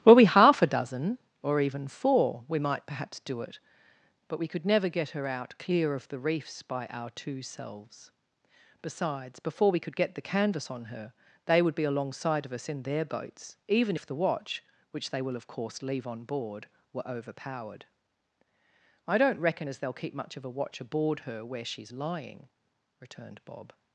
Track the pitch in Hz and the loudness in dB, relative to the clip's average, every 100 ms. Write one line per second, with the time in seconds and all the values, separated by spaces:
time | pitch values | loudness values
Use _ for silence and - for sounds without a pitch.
0 | - 240 202 202 240 285 151 123 123 127 | 12 12 12 10 8 8 2 2 -2 -4
1 | 165 254 _ _ 143 147 139 135 139 - | -4 -4 _ _ -2 0 0 -2 -10 -2
2 | 269 262 127 123 120 156 143 139 - 139 | 2 4 2 0 -4 -2 0 -2 -6 -8
3 | 143 - - 120 120 - _ _ _ _ | -8 -10 -8 -6 -8 -12 _ _ _ _
4 | _ _ _ 160 165 180 175 214 185 170 | _ _ _ -6 -4 -2 2 2 2 -2
5 | 147 151 135 127 123 - - 175 156 139 | -4 -4 -4 -6 -8 -12 0 2 2 -2
6 | - 135 143 160 - - - 127 120 120 | -6 -4 -2 -2 -6 -16 -8 -8 -6 -10
7 | 120 - - 135 127 - 120 104 110 - | -10 -10 -8 -8 -10 -10 -12 -12 -16 -20
8 | - _ _ _ _ _ - _ 165 - | -20 _ _ _ _ _ -20 _ -12 -4
9 | 170 139 127 - 160 - 202 175 - - | -4 -4 -10 -8 -8 2 4 4 -2 -2
10 | 185 - - 196 208 160 - 123 113 120 | -2 -2 -2 2 2 0 -6 -10 -10 -12
11 | 110 _ _ _ - 170 175 151 147 143 | -12 _ _ _ 2 4 4 0 0 0
12 | 139 - 170 151 139 123 - 143 131 151 | -2 -4 -2 -2 -4 -8 -6 -8 -4 -4
13 | 156 - 120 - - - - 214 226 165 | -4 -6 -8 -14 -20 -20 0 0 2 -2
14 | - 139 180 123 - - _ _ _ 151 | -6 -2 -2 -2 -6 -12 _ _ _ -10
15 | - 135 131 123 - - 113 - 135 135 | -6 -4 -4 -6 -8 -8 -8 -8 -6 -6
16 | 120 113 117 143 110 104 - _ _ 131 | -6 -10 -6 -6 -6 -10 -14 _ _ -10
17 | - 120 113 - 139 131 110 98 - _ | -8 -8 -10 -14 -12 -10 -12 -14 -20 _
18 | _ _ _ _ _ _ _ _ _ _ | _ _ _ _ _ _ _ _ _ _
19 | - 202 269 180 165 - 147 131 135 - | -2 2 2 2 -2 -2 -8 -6 -8 -6
20 | 160 139 - - 131 127 139 - 123 156 | -8 -8 -10 -12 -10 -6 -8 -8 -6 -2
21 | 156 151 - 113 117 127 113 - 107 123 | 0 -2 -6 -10 -8 -10 -10 -12 -12 -8
22 | 151 170 113 - - _ _ _ _ _ | -6 -6 -10 -16 -20 _ _ _ _ _
23 | 123 - 110 104 - - 110 _ _ | -20 -16 -16 -16 -16 -16 -16 _ _